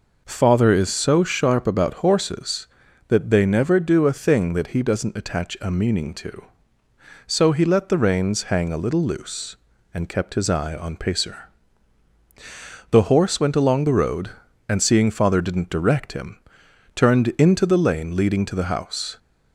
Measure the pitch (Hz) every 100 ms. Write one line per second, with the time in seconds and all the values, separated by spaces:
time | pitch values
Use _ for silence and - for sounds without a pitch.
0 | _ _ - - 123 120 113 95 92 -
1 | - 156 180 - 135 123 110 98 87 -
2 | 175 196 - - - - - _ _ _
3 | _ 113 117 107 98 107 147 185 165 165
4 | 147 135 - 135 87 87 82 123 123 107
5 | 113 104 - 87 87 - 92 90 113 101
6 | 76 - - - - _ _ _ _ _
7 | - - - - 160 147 165 190 190 185
8 | 107 92 95 104 - 92 85 80 104 165
9 | 143 - - - - - _ _ _ 87
10 | 87 - - - 98 82 76 78 85 80
11 | - 87 - - - _ _ _ _ _
12 | _ _ _ _ - - - - _ 113
13 | 101 135 185 - 143 147 139 131 147 120
14 | 67 76 101 - _ _ - 101 - 110
15 | 110 - 101 95 90 90 87 82 92 143
16 | - 69 67 - _ _ _ _ _ -
17 | 123 123 117 - 160 185 180 180 147 80
18 | 82 87 101 98 98 92 90 71 - -
19 | - - _ _ _